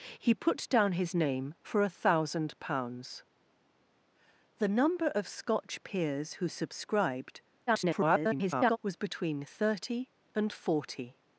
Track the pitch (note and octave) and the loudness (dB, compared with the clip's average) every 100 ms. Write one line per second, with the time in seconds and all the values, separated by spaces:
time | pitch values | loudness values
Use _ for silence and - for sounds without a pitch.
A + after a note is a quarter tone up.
0 | - - - - - - - A#3+ G3+ F3 | -18 -2 0 2 2 0 2 4 4 2
1 | F3+ F3 D3 C3 C3+ - - G#3+ G3+ - | 0 2 2 0 -4 -10 -2 0 0 2
2 | G#3+ E3 D#3 E3 D#3 - - C#3 B2 B2 | 4 4 2 -2 -4 -6 -4 -4 -4 -8
3 | B2+ - _ _ _ _ _ _ _ _ | -12 -16 _ _ _ _ _ _ _ _
4 | _ _ _ _ _ _ G3+ G#3+ D4+ F4 | _ _ _ _ _ _ 0 4 2 2
5 | D#4+ G#3 G3 - - A3 - - - G3 | 0 0 -4 -8 -2 -2 -2 -12 -6 -2
6 | D#3 C#3 D3+ - E3+ - D#3+ - - G#3 | 0 -2 -6 -4 -4 -4 -6 -8 -2 0
7 | E3+ B2+ - - _ _ - A3 F3+ D#3+ | 0 -2 -10 -18 _ _ 0 2 2 2
8 | D#3 E3 E3 C3+ F#3 C#3 A#3 A3+ G#3 F3 | 4 4 2 0 0 2 2 2 -4 -4
9 | G#3 - E3+ C#3+ C#3+ - G#3+ G#3+ - A#3+ | -6 -2 -2 -2 -6 -2 -2 -2 -4 -6
10 | B3+ _ _ G#3+ G#3+ - - D#3 C3+ - | -6 _ _ -2 -2 -2 0 0 -2 -10
11 | B2 _ _ | -12 _ _